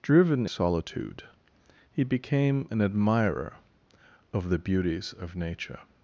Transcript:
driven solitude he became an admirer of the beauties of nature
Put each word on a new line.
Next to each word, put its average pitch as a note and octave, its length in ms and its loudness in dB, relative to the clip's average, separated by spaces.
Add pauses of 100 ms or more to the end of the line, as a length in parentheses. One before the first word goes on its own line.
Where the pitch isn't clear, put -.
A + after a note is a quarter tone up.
driven D3 460 4
solitude E2+ 760 -2 (680)
he - 120 -2
became C#3 680 0
an A2 100 0
admirer G#2 760 0 (760)
of F2+ 160 -2
the F2+ 80 2
beauties F2+ 560 -2
of F2 220 -12
nature E2+ 460 -8 (220)